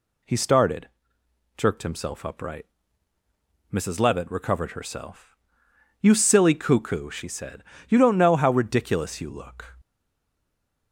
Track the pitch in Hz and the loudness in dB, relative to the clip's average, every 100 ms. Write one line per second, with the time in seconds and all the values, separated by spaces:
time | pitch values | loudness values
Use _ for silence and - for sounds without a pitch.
0 | _ _ _ 120 - 135 101 78 - _ | _ _ _ -4 2 4 4 -2 -12 _
1 | _ _ _ _ _ - 113 - 85 82 | _ _ _ _ _ -2 -2 -2 -8 -8
2 | 73 73 80 - 78 78 - _ _ _ | -10 -10 -12 -10 -12 -12 -18 _ _ _
3 | _ _ _ _ _ _ _ 98 98 87 | _ _ _ _ _ _ _ -6 -6 0
4 | 120 90 87 90 - 90 80 - - - | 0 0 -6 -10 -4 -4 -4 -10 -14 -14
5 | - - _ _ _ _ _ _ _ _ | -14 -20 _ _ _ _ _ _ _ _
6 | 202 214 - 208 175 151 - 123 - 82 | 4 4 4 4 4 2 2 0 0 -8
7 | 71 - 90 - 71 - - - - 233 | -8 -14 -12 -12 -14 -16 -20 -20 0 4
8 | 254 196 175 160 139 127 110 120 - 90 | 4 4 4 4 2 2 0 -2 -2 -4
9 | 76 - 80 69 - - - - _ _ | -4 -10 -12 -12 -16 -20 -20 -20 _ _
10 | _ _ _ _ _ _ _ _ _ | _ _ _ _ _ _ _ _ _